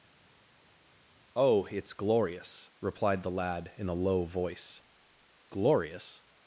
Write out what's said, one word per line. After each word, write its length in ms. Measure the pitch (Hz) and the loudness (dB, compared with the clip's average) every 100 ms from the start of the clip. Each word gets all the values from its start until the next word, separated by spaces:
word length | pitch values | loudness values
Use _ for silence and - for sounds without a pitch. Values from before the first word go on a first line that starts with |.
| _ _ _ _ _ _ _ _ _ _ _ _ _ | _ _ _ _ _ _ _ _ _ _ _ _ _
"Oh, 300 | 123 135 107 | 2 6 6
it's 280 | 90 101 - | 2 -6 -8
glorious!" 760 | - 104 113 92 90 - - - _ | -4 2 2 2 -4 -8 -10 -12 _
replied 440 | 101 - 104 98 | -6 0 0 2
the 80 | 92 | -2
lad 420 | 92 90 87 85 - | -2 -2 -4 -8 -8
in 120 | 95 | -4
a 60 | |
low 300 | 87 92 92 | 0 2 2
voice. 580 | 85 90 90 87 - - - _ _ _ _ _ _ | 0 -2 -4 -6 -10 -12 -16 _ _ _ _ _ _
"Glorious?" 720 | 98 117 139 78 90 - - _ _ | 0 4 4 2 -8 -12 -14 _ _